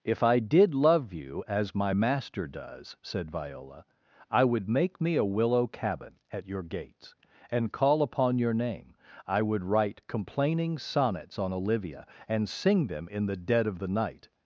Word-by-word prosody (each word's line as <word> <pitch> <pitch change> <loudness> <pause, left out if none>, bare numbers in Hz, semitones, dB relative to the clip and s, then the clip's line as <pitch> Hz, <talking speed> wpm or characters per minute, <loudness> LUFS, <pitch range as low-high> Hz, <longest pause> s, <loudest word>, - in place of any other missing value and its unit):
"If 115 +2 -1
I 120 +1 +6
did 165 - +6
love 140 - +4
you 70 -4 -8
as 100 -1 -2
my 100 -1 0
master 110 - 0
does," 70 - -13
said 85 -4 -6
Viola, 70 -4 -10 0.5
"I 130 - +6
would 115 -4 0
make 175 +10 +1
me 165 0 +1
a - - +3
willow 115 +5 +2
cabin 120 - -6
at - - -7
your 95 0 -6
gates, 85 -2 -11 0.3
and 115 -3 -1
call 145 +2 +4
upon 130 -3 +1
your 120 -1 +1
name. 115 -1 -4 0.3
I 105 - +1
would 110 -3 0
write 105 +2 0
complaining 155 - -1
sonnets 130 - -2
on 95 -2 -1
Olivia, 95 -4 -3 0.2
and 110 -1 0
sing 190 - +2
them 85 -3 -8
in 105 0 -3
the 100 -1 -2
dead 115 +6 +1
of 100 -5 -4
the 95 - -5
night. 110 +3 -3
110 Hz, 175 wpm, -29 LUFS, 95-130 Hz, 0.5 s, I